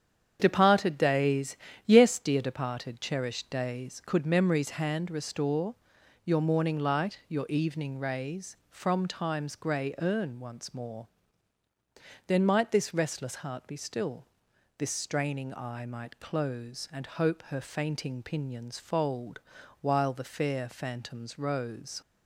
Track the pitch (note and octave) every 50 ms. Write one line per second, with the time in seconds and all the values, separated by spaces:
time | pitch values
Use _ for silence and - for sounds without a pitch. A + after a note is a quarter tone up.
0 | _ _ _ _ _ _ _ - - F3+ - F#3+ F#3+ G3 G3+ G3 - F#3 D3+ C#3
1 | E3 C#3+ C#3 C#3 C#3 C#3+ C#3 C#3 C#3 - - _ - - - - _ - G#3+ A#3
2 | B3 A3+ - - _ D3+ C#3 C#3 B2+ C3 - - C#3 B2 B2 A#2+ - C3 A#2 A#2
3 | - - D3+ C3+ B2+ A#2+ A#2 - - _ - C3 B2+ B2 B2 B2 B2+ B2+ - -
4 | _ - - E3+ C#3+ D#3 E3+ F3+ F#3+ F3+ E3 D3+ C#3 - - - D#3+ D3+ D3+ D#3+
5 | F3 F3 D#3+ D3+ - - - - D3 C#3+ D3 D3+ E3+ G#3 A#3+ _ _ _ _ _
6 | _ - _ _ _ F3 E3 D#3 D#3 D#3+ D#3+ D#3+ D#3+ D#3+ D#3 D3+ D3 C#3+ C#3 D3
7 | E3+ G#3 - - _ _ D#3+ C#3+ C3 - D3 D3 D#3+ E3 D3 D#3 D3 C#3 C3+ C3+
8 | C3+ C3+ C3 C3 C3 C#3 E3 F#3+ F#3 - - _ _ _ - - - F#3 F3+ F#3
9 | F#3 F3+ - - F3+ E3 D#3 D3+ D3 C#3+ - _ - D#3+ D3+ C#3 C3+ C#3 - -
10 | E3 F3+ G3+ A3 G3+ C#3+ A#2+ B2 B2+ A#2+ A#2 A#2 - - - C3 A#2+ A#2 A2 A2
11 | A2+ _ _ _ _ _ _ _ _ _ _ _ _ _ _ _ _ _ _ -
12 | - - - - _ - F#3+ F#3 F#3+ G3 G3 G#3+ A3+ - - G#3 - - - E3
13 | D#3+ D3 - - C#3 B2+ - - - D3 B2+ B2+ _ - D3 C#3+ - - - A2+
14 | G#3+ D3+ A#2+ - - _ _ _ _ _ _ _ _ _ _ - C#3+ C3+ - -
15 | - - - D3 C#3+ D3 C#3 C#3 C3 C3 C3 - B2+ A#2+ A#2+ A#2+ A#2+ A#2+ A#2+ A#2
16 | A#2 A#2 - _ - - - D#3 D3 C#3 B2 A#2+ A#2 A#2 B2 - - - D#3+ C#3
17 | B2+ - - - E3 D#3+ E3 - - - D3 C3+ - - - D3+ D3+ D#3 D3+ -
18 | - C#3 B2+ B2 A#2 - - D#3 C#3+ C3 B2 A#2+ A#2 A#2+ - - - - - E3
19 | D#3 C#3+ C3 B2 A#2+ A2 - - _ - - - - - - _ - C#3 C#3 C#3+
20 | C#3 C3+ B2+ C3 B2+ - - - D3+ C#3+ C#3 C3 B2 A#2+ - - D3 B2+ B2 A#2+
21 | A#2+ - B2+ A#2 A#2 A#2 - - C#3+ C#3+ C#3+ C3+ B2 A#2 A2+ A2+ C#3 - - -
22 | - _ _ _ _